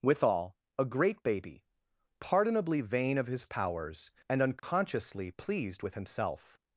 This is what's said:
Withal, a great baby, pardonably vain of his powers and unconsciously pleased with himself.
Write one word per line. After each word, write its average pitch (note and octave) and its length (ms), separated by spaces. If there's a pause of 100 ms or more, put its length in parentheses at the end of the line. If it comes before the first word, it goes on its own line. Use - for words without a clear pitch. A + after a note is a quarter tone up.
Withal, G#2 540 (220)
a C3+ 60
great C#3+ 380
baby, F#2 420 (540)
pardonably F#3+ 600
vain B2+ 380
of B2 100
his B2 160
powers E2+ 680 (180)
and C3+ 120
unconsciously C3 880
pleased B2+ 540
with - 140
himself. F#2+ 640 (160)